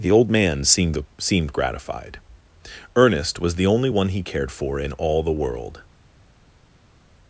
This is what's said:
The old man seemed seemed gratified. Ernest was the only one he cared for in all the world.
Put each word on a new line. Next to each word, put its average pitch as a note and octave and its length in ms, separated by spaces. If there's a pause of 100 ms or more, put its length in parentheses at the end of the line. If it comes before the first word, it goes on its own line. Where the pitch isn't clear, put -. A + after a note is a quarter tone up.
The F#2 100
old A2 200
man E2+ 340
seemed E2 320 (220)
seemed E2 320
gratified. - 680 (760)
Ernest G#2+ 460
was E2+ 160
the F#2 100
only A#2+ 220
one G2 220
he F#2+ 120
cared C#2 300
for C#2 260
in C#2+ 140
all D#2+ 320
the D#2 160
world. A#1+ 420 (1500)